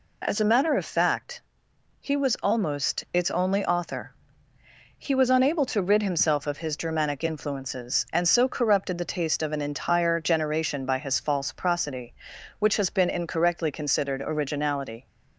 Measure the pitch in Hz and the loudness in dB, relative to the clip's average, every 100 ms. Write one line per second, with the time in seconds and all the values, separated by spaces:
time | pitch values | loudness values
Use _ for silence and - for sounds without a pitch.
0 | _ _ - 208 208 240 320 240 - - | _ _ -4 0 4 4 4 0 0 0
1 | 175 120 - - _ _ _ _ _ _ | 2 0 -6 -18 _ _ _ _ _ _
2 | - 285 269 - 202 226 170 143 - - | -2 0 2 0 0 2 0 0 -4 -6
3 | - - - 175 185 196 - 175 165 131 | -2 -2 0 0 2 0 2 -2 -2 -8
4 | - _ _ _ _ _ - - - _ | -8 _ _ _ _ _ -20 -20 -20 _
5 | - 262 247 254 262 330 269 220 180 208 | -2 2 4 4 4 2 0 0 2 2
6 | 202 170 165 147 151 143 160 147 165 160 | 2 0 2 2 0 -4 -6 -4 -2 0
7 | 151 143 165 156 147 139 135 131 123 - | 0 0 -2 -2 -4 -4 -6 -8 -4 -4
8 | - 165 175 - 254 - 220 202 - 175 | -2 0 2 2 2 2 4 4 2 -4
9 | 170 - 165 - 151 151 147 143 - 175 | -4 -2 -2 -2 -2 -2 -2 -4 0 2
10 | 170 165 160 160 156 156 160 143 131 131 | 2 0 2 2 2 0 0 -4 -2 -2
11 | 135 - - 143 135 - 180 175 - 131 | -2 -4 0 0 -2 -4 -2 0 -2 -6
12 | 120 - - - - - 208 214 185 - | -10 -16 -20 -18 -18 0 0 2 0 2
13 | 175 170 170 165 170 165 160 - 151 - | 0 0 -2 2 2 2 -4 -2 -2 -2
14 | 139 135 - 151 143 143 147 143 131 113 | -2 -2 -2 -2 -2 0 0 -2 -4 -10
15 | - _ _ | -14 _ _